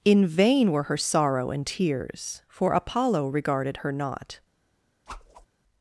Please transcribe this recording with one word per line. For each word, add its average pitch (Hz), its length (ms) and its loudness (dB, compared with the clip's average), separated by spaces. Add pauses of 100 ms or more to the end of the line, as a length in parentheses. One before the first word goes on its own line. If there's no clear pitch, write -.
In 202 220 6
vain 202 460 4
were 147 120 0
her 147 140 -4
sorrow 135 540 0
and 139 160 -6
tears, - 840 -4
for 180 240 -2
Apollo 202 560 0
regarded 135 500 -2
her 143 140 -6
not. 139 480 -8 (1400)